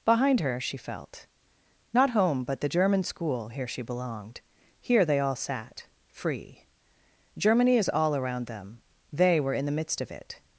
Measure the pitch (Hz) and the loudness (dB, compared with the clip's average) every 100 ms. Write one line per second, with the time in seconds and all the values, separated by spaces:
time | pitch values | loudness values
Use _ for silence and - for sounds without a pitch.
0 | - 226 277 262 151 123 - 131 - 107 | 4 4 4 2 2 -2 -6 -8 -8 -10
1 | - - - _ _ _ _ _ _ 240 | -10 -18 -20 _ _ _ _ _ _ 2
2 | 262 226 185 135 127 135 147 165 196 196 | 4 4 2 0 -2 -2 0 2 2 2
3 | 180 - 165 123 110 123 123 - 117 123 | -2 -4 -2 -2 -4 -6 -6 -6 -6 -6
4 | 127 110 101 - _ _ _ _ - 240 | -6 -8 -10 -16 _ _ _ _ 2 2
5 | 156 143 139 135 - 127 117 - - _ | 4 2 2 -2 -6 -8 -8 -18 -20 _
6 | _ - 165 127 - - _ _ _ _ | _ -6 -6 -6 -10 -20 _ _ _ _
7 | _ _ _ - 208 233 247 247 190 - | _ _ _ -2 2 4 4 4 2 0
8 | 156 143 127 123 123 110 98 117 _ _ | 0 0 -2 -4 -6 -8 -12 -16 _ _
9 | _ 147 180 165 135 123 143 151 160 - | _ 2 4 4 2 0 -2 -4 -4 -6
10 | 127 76 - - _ | -6 -8 -14 -20 _